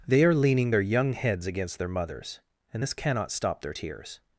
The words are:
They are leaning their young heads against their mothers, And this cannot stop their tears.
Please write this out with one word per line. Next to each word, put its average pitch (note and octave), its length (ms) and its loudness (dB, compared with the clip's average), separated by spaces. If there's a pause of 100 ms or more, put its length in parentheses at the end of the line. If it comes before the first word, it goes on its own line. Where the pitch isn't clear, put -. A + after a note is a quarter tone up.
They C3+ 180 6
are E3+ 100 6
leaning C3 360 4
their A2 120 4
young A#2+ 320 2
heads F#2+ 340 -2
against F#2 320 -6
their F2+ 100 -2
mothers, - 520 -6 (320)
And B2 120 -4
this C3+ 120 -6
cannot B2 380 -4
stop F2+ 300 -4
their D2 120 -8
tears. - 480 -12 (180)